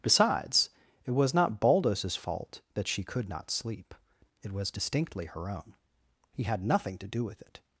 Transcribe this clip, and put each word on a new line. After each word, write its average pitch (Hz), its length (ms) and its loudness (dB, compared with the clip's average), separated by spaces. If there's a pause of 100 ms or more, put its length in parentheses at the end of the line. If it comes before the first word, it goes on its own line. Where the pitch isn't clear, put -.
Besides, - 680 4 (360)
it 127 60 -4
was 135 220 4
not 156 260 4
Baldos's 117 560 4
fault - 460 -8 (120)
that 104 140 -2
she - 160 -4
could 110 260 -6
not 80 200 -8
sleep; - 460 -6 (480)
it 101 80 -8
was 98 200 -4
distinctly 139 560 -4
her 87 220 -6
own. - 260 -8 (580)
He 131 100 -4
had 104 200 -2
nothing 107 360 0
to - 80 -12
do 117 160 -2
with - 180 -8
it. - 200 -20 (180)